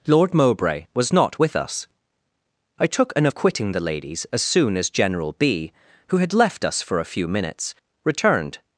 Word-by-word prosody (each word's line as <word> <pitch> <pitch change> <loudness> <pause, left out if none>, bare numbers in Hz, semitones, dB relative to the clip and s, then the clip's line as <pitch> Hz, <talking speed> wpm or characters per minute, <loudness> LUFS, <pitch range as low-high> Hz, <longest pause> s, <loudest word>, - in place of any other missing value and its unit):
Lord 165 +5 +5
Mowbray 90 - +2
was 125 +6 0
not 180 - +4
with 160 +1 +2
us. - - -3 0.9
I - - +3
took 260 -2 0
an 145 0 +4
of 140 - +2
quitting 115 - 0
the 90 -2 -3
ladies 75 -3 -5
as - - -1
soon 95 - +2
as 90 -1 0
general 90 -7 -1
B, 105 - 0 0.3
who 185 - +1
had 180 +1 0
left 230 -1 +3
us - - 0
for - - -2
a - - -10
few 90 - -3
minutes, 90 -3 -4 0.3
returned. 75 -2 +1
115 Hz, 185 wpm, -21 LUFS, -, 0.9 s, Lord